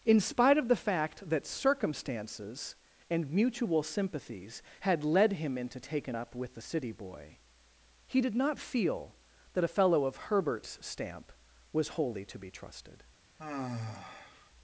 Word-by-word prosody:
In 220 -1 +8
spite 250 +7 +6
of 300 - +2
the 245 - +7
fact 175 -4 -2
that 160 -2 +1
circumstances 125 - -2 0.3
and 165 -4 0
mutual 210 - +2
sympathies 145 - -5 0.2
had 180 -5 +2
led 195 +7 +6
him 150 -7 -3
into 125 +1 -6
taking 140 -2 -4
up 115 +1 -6
with 125 0 -7
the - - -12
city 130 -2 -4
boy, 95 - -14 0.7
he 260 - +3
did 255 -4 0
not 275 +4 +2
feel 280 - -2 0.4
that 180 - +3
a - - +3
fellow 175 -7 +5
of 135 0 -2
Herbert's 200 -8 -1
stamp - - -8 0.4
was 155 -1 0
wholly 120 -11 -2
to - - -12
be 95 -1 -13
trusted. 90 - -16
155 Hz, 145 wpm, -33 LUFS, 125-205 Hz, 0.7 s, In